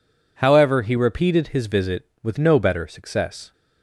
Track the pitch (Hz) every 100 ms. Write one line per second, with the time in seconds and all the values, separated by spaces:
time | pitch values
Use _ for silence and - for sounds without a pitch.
0 | _ _ _ _ 131 147 147 131 107 123
1 | 120 - 175 165 151 135 110 104 92 90
2 | _ _ 110 110 156 147 98 85 78 -
3 | - 110 90 - - _ _ _